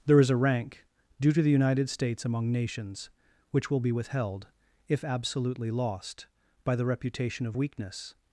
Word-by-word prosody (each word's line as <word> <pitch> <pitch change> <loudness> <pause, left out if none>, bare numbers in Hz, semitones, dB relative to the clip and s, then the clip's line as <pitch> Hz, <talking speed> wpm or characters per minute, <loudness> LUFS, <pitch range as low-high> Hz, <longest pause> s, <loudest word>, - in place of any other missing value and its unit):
There 145 -1 +9
is 135 -2 +7
a 130 - +5
rank 125 -2 +1 0.4
due 145 +3 +6
to 165 +2 +4
the 150 -2 +5
United 135 -1 +4
States 120 -4 -3
among 115 -1 -1
nations 115 -4 -4 0.4
which 140 - +1
will 140 -1 +2
be 125 -1 0
withheld, 115 -5 -3 0.4
if 145 -4 0
absolutely 125 -1 -2
lost, 115 -5 -4 0.4
by 130 - +1
the 125 0 -1
reputation 125 -1 -3
of 115 +1 -6
weakness. 125 -8 -5
125 Hz, 165 wpm, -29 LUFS, 115-135 Hz, 0.4 s, There